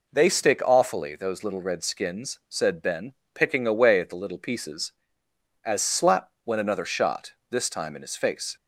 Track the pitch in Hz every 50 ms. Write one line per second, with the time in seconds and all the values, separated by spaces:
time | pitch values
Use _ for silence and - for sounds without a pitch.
0 | _ _ - 139 160 196 - - - 151 131 - - - 127 127 123 - - 92
1 | 76 71 73 - 98 95 92 85 - 104 95 95 87 92 90 85 - - - -
2 | 104 87 90 104 131 139 - _ _ _ - - 120 101 90 82 - 98 85 80
3 | 98 139 _ _ _ _ _ - 160 151 - 131 123 113 107 107 123 117 104 92
4 | 85 - 90 90 98 98 90 - - - 120 110 - 78 76 82 - - _ _
5 | _ _ _ _ _ _ _ _ _ _ _ _ _ 113 104 98 - - - -
6 | 170 180 190 185 - _ _ _ _ 117 110 107 107 104 101 90 82 - - -
7 | 113 85 - - - - _ _ _ _ 123 123 - - - - 82 78 76 69
8 | 67 - - - - 117 76 - - - - _ _